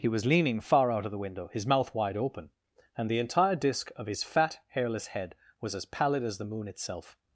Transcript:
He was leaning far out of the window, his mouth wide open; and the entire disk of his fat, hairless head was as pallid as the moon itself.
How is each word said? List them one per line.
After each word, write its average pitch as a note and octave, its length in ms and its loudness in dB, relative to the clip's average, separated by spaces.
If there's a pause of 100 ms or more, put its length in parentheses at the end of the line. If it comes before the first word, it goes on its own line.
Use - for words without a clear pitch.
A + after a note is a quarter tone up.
He B2+ 60 0
was A2 180 0
leaning C3+ 360 4
far C3 300 4
out G#2 140 0
of G2+ 60 -4
the G2+ 140 -4
window, F#2 280 -8
his G#2+ 140 -2
mouth C3+ 260 2
wide G#2 240 0
open; G#2+ 320 -4 (480)
and A2+ 100 -2
the A2+ 120 0
entire F3+ 360 2
disk C#3 400 -2
of G#2+ 120 -8
his G#2 160 -4
fat, D#3+ 340 2 (120)
hairless A#2 440 -2
head F#2+ 220 -6 (260)
was G2+ 140 -4
as F#2 100 -6
pallid C#3+ 380 0
as G#2 160 -4
the G#2 120 -8
moon G#2+ 160 -6
itself. - 520 -10 (160)